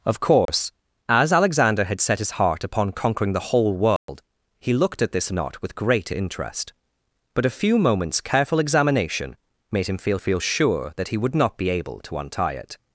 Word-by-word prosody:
Of - - 0
course, - - +3 0.4
as 120 +7 +5
Alexander 150 - +4
had 100 -1 -4
set - - +2
his - - -2
heart - - 0
upon 105 -3 -2
conquering 105 -2 -1
the 95 +4 -4
whole 110 -5 +4
world, 105 +3 -1 0.4
he 125 - -1
looked 185 +7 0
at 115 - 0
this 90 - -1
knot 90 -2 -5
with - - -9
great - - 0
interest; 95 -3 -6 0.6
but 125 - 0
a 130 - 0
few 220 +3 +3
moments' 100 - +1
careful 140 +5 +2
examination 145 - +1 0.3
made 95 -2 -2
him 95 - -3
feel 100 +1 -1
feel 95 -1 -1
sure - - 0
that 95 0 -5
he 110 - -3
would 125 +6 -2
not 150 - +2
be 95 -1 -2
able 90 -1 -5
to - - -9
untie 70 -1 -3
it. - - -12
110 Hz, 190 wpm, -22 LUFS, 95-135 Hz, 0.6 s, as